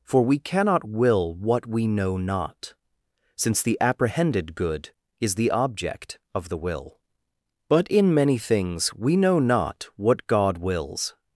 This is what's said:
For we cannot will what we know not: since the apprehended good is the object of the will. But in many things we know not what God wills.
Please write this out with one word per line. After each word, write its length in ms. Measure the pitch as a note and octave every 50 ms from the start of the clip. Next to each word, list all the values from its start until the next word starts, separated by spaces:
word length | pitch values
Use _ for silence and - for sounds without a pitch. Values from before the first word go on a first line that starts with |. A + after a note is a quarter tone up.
| _
For 180 | - - C3
we 180 | A#2+ B2 C#3+ D3
cannot 440 | _ - F3 F#3+ G3+ G#3 F#3 D#3+ -
will 500 | G#2+ G#2+ A2 B2 B2 A2+ F#2+ F2 E2+ E2+
what 300 | F2 G2+ A2 A#2+ A#2+ -
we 220 | A#2 A2 A2+ A2+
know 300 | A2 G#2+ G#2 G2 F#2+ F#2
not: 560 | F#2 F#2 F#2 G2 F#2+ E2 - - _ - - - _ _ _ _ _ _ _ _ _ _ _ _
since 260 | - - A#2 G#2+ -
the 160 | - A#2+ G#2 -
apprehended 760 | - B2 C3 - C3 A2 - E3 E3+ D#3+ A#2+ G2 E2 D#2+ D#2+
good 340 | - F#2 E2 D#2 D2+ - - _ _ _ _ _ _
is 160 | A#2 G#2+ F2+
the 160 | G2+ A#2 A2+
object 680 | - A2+ C3 C3+ A2 F2+ - D#2+ - - - - - _ _ _ -
of 140 | G2+ F2 F2
the 80 | F2
will. 420 | D#2+ D#2+ F2+ E2 C#2+ C2+ - - _ _ _ _ _ _ _ _ _ _ _ _ _ _ _
But 180 | C#3+ E3+ F3+
in 260 | - - G#3 G3+ F#3+ D#3+
many 240 | D3 C#3+ C#3+ C3+
things 560 | A2+ - - A2+ G#2 F#2 F2+ F2 E2 - - -
we 220 | - G#2+ C3+ E3+
know 240 | F#3+ F#3+ F#3 F#3 E3
not 480 | C3 A#2+ B2 A2 E2 - - _ - - _
what 320 | - G2+ A2+ B2 - _
God 300 | - A#2 G#2 G2 G2 F#2
wills. 580 | F2 F2 F#2 F2+ E2+ D2 C#2 E2+ - - - - _ _ _ _